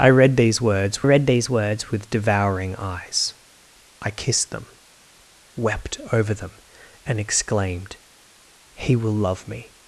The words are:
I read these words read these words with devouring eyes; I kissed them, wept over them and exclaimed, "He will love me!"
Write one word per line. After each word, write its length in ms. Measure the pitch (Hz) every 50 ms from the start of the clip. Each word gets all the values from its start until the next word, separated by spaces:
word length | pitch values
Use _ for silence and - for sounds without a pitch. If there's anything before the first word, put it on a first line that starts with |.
I 80 | 135 131
read 260 | 131 131 131 135 131
these 240 | 123 117 113 107 -
words 460 | 120 110 101 95 98 101 - -
read 240 | - 139 139 143 143
these 220 | 139 127 120 113
words 420 | - 127 113 104 104 107 107 - -
with 200 | 117 104 - -
devouring 640 | - 113 104 113 101 101 101 101 95 92 95 92 92
eyes; 580 | - 101 95 90 87 - - - - - - - _ _ _ _ _ _ _ _ _ _ _ _ _
I 80 | - 104
kissed 420 | 104 - - 135 117 - - -
them, 140 | - 107 117 - - _ _ _ _ _ _ _ _ _ _ _ _ _ _ _ _
wept 420 | - 117 110 101 - - - - - - 233
over 220 | - 113 107 107 104
them 180 | - 101 90 - - _ _ - - - - - - -
and 160 | - 123 104
exclaimed, 760 | 104 107 - - - - 113 104 98 92 90 87 95 - - - - _ _ _ _ _ _ _ _ _ _ _ _ _ _
"He 200 | - - - 131
will 220 | 117 113 110 104
love 320 | 104 104 92 92 - -
me!" 240 | - 117 117 120 - - _ _